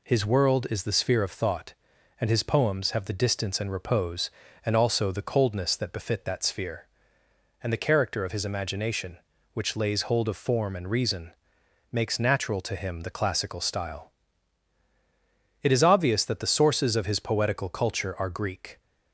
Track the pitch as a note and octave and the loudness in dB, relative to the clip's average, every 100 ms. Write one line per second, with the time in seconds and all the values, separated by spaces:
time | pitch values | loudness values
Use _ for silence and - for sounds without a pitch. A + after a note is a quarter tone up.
0 | - A#2 G#2 C3 C#3 C3 A#2 G#2 G#2+ - | 2 2 4 4 4 4 0 -4 0 -2
1 | - A#2 G2 - A2 F2 - - _ _ | 2 2 2 0 0 0 -8 -20 _ _
2 | _ _ A2 A2 - D3+ A#2 F#2+ F#2+ A2+ | _ _ 0 0 2 2 2 0 -4 -4
3 | G2 G2 B2 - G#2 - G2+ F#2+ - A#2 | -6 -2 0 0 -4 -4 -4 -6 0 0
4 | F2 F2+ - - - - - A2 A#2 - | 0 -6 -10 -10 -20 -8 0 2 2 2
5 | G2+ G2 - C#3 C3 G2+ F2 - G2 G2 | -2 -2 0 2 2 0 -4 -4 -6 -8
6 | - A2+ - F#2 - - F2+ D#2+ - _ | -4 -4 -4 -4 -4 -4 -8 -8 -16 _
7 | _ _ _ _ _ _ A#2 A2+ - D#3 | _ _ _ _ _ _ -4 -2 2 2
8 | B2 A2 F#2 G#2+ G2 G2+ F#2+ G2 A2 G#2+ | 2 -2 -2 -2 -4 -4 -4 -4 -4 -4
9 | F2+ F2 _ _ _ - - G#2+ G#2+ G#2 | -8 -14 _ _ _ -6 -4 0 0 0
10 | - A#2+ A2 F#2+ - A#2 G#2 F#2 F2+ A#2+ | 0 0 0 -2 0 0 0 -4 -2 0
11 | A#2 F2+ E2 _ _ _ _ _ _ A#2+ | 0 -2 -8 _ _ _ _ _ _ -2
12 | A2+ - A#2+ C3+ - G2 - F#2+ F#2+ E2+ | -2 0 2 2 0 -4 -4 -6 -6 -6
13 | F2+ - G2+ E2+ - F2 - G2+ E2 D2+ | -8 -2 0 0 -4 -6 -4 -4 -6 -10
14 | - _ _ _ _ _ _ _ _ _ | -16 _ _ _ _ _ _ _ _ _
15 | _ _ _ _ _ _ C#3 B2+ E3 G3 | _ _ _ _ _ _ 2 6 8 6
16 | D#3+ G#2 - A2 - - D3+ - C3 A2 | 4 2 0 -2 -2 4 4 4 0 0
17 | F#2+ G2+ - G#2+ G#2 F#2+ F#2 - A#2 - | 0 -4 0 0 0 0 -6 -2 -2 0
18 | F#2+ - F#2+ F2 G2+ F#2 - - _ _ | -6 -4 -6 -2 -6 -6 -16 -20 _ _
19 | _ | _